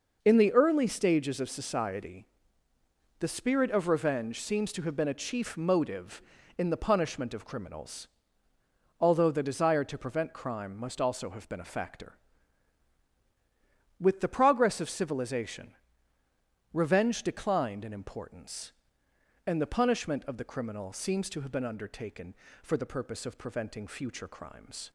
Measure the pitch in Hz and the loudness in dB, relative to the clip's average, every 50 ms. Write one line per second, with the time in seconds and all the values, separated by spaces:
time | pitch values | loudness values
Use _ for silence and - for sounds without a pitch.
0 | _ _ _ _ _ 208 226 226 208 196 - 240 285 330 311 302 262 202 - - | _ _ _ _ _ 8 8 10 8 8 8 6 6 8 4 2 2 0 0 2
1 | - 185 165 156 135 143 131 135 131 123 - - 127 - - 131 113 101 95 101 | 4 4 4 4 4 0 -4 -4 -4 -6 -6 -10 -8 -4 -2 -2 -2 -2 -4 -6
2 | 95 85 90 95 - _ _ _ _ _ _ _ _ _ _ _ _ _ _ _ | -8 -10 -14 -16 -20 _ _ _ _ _ _ _ _ _ _ _ _ _ _ _
3 | _ _ _ _ 170 160 - - - 247 262 277 262 254 214 202 160 175 165 151 | _ _ _ _ -4 -4 -4 -2 0 0 2 2 2 4 2 2 4 4 2 4
4 | 160 151 139 123 113 113 117 - - - 208 208 214 - - - 151 165 143 151 | 4 0 0 0 -2 -4 -6 -8 -4 -2 0 0 0 -2 -4 -4 -4 -2 0 0
5 | 156 147 139 - - - - 247 233 - - 160 160 180 185 175 147 107 98 92 | 0 0 -2 -4 -6 -4 -4 -4 -4 -4 -6 -2 2 4 4 4 2 0 -4 -10
6 | 90 98 - - - _ - - - - _ - 180 175 160 - - - 214 190 | -10 -12 -18 -20 -20 _ -20 -20 -20 -12 _ -2 0 0 0 0 2 2 4 4
7 | 160 - - - 127 117 123 107 - - - 117 95 82 78 78 67 - - - | 2 -2 -2 -6 -6 -6 -6 -10 -10 -10 -10 -10 -10 -10 -12 -12 -12 -12 -14 -14
8 | - _ _ _ _ _ _ _ _ _ _ _ _ _ _ _ _ _ _ _ | -16 _ _ _ _ _ _ _ _ _ _ _ _ _ _ _ _ _ _ _
9 | 165 170 170 156 170 165 143 151 135 139 131 - 165 160 160 147 139 - - 104 | 6 6 6 8 6 4 4 2 -2 -2 0 2 4 4 4 4 2 -2 -6 -8
10 | - 131 - 156 160 - - - - 131 117 107 101 98 98 104 120 127 - - | -8 -4 -2 -2 -4 -4 -8 -8 -6 -6 -4 -4 -6 -8 -8 -8 -8 -8 -4 0
11 | 135 127 123 - - 95 90 113 - _ 110 92 87 - - 120 90 - - - | 0 0 0 -2 -8 -8 -10 -10 -10 _ -10 -10 -10 -8 -6 -6 -6 -6 -8 -16
12 | - - - _ _ _ _ _ _ _ _ _ _ _ _ _ _ _ _ _ | -18 -18 -18 _ _ _ _ _ _ _ _ _ _ _ _ _ _ _ _ _
13 | _ _ _ _ _ _ _ _ _ _ _ _ _ _ _ _ _ _ _ _ | _ _ _ _ _ _ _ _ _ _ _ _ _ _ _ _ _ _ _ _
14 | 175 190 190 - - - - - 262 277 285 233 247 202 - - 165 - - - | 2 2 4 4 -4 -4 2 6 6 6 6 6 4 2 2 -2 -6 -6 -2 -4
15 | 190 151 151 131 127 117 135 120 110 98 - - - - - _ _ _ _ _ | -2 -2 0 -2 -2 -2 -2 -4 -4 -4 -10 -14 -14 -18 -20 _ _ _ _ _
16 | _ _ _ _ _ _ _ _ _ _ _ _ _ _ - 160 165 139 185 196 | _ _ _ _ _ _ _ _ _ _ _ _ _ _ -2 0 2 4 4 4
17 | 220 240 226 - - 180 - - - 214 196 175 135 110 98 104 101 113 107 98 | 4 4 0 0 -2 -4 -4 -2 -2 0 2 2 0 -2 -4 -8 -8 -10 -10 -10
18 | 101 - - 117 90 - - 87 - - - - - - _ _ _ _ _ _ | -12 -10 -10 -10 -12 -12 -16 -18 -16 -14 -12 -12 -14 -14 _ _ _ _ _ _
19 | _ _ _ _ _ _ _ _ _ - 170 160 147 - - 226 247 247 233 - | _ _ _ _ _ _ _ _ _ -2 0 0 0 0 2 2 4 4 2 0
20 | - - 147 127 - - 127 107 120 - - 139 117 113 104 104 98 95 95 - | 0 -4 -4 -4 -4 -8 -8 -8 -10 -8 -6 -6 -6 -4 -6 -8 -8 -8 -8 -6
21 | - - 190 190 190 - - 156 139 135 131 135 127 117 110 104 - - - - | -2 -2 -2 -2 -2 -4 -6 -8 -8 -4 -4 -4 -4 -4 -6 -8 -10 -12 -10 -10
22 | 120 101 - - 87 90 - _ - - - - - - 160 131 123 - - 135 | -10 -10 -10 -12 -14 -14 -16 _ -20 -20 -20 -20 -4 -2 -2 -2 -2 -6 -6 -8
23 | 120 - 113 - - 127 - - - 123 - 123 110 104 - 110 104 95 - - | -6 -6 -8 -8 -8 -10 -10 -8 -12 -6 -4 -4 -6 -4 -8 -10 -12 -10 -8 -8
24 | 143 117 - - - - - - - 76 - 58 53 - - - - - | -8 -8 -6 -8 -12 -12 -12 -14 -14 -14 -16 -18 -20 -16 -14 -14 -14 -12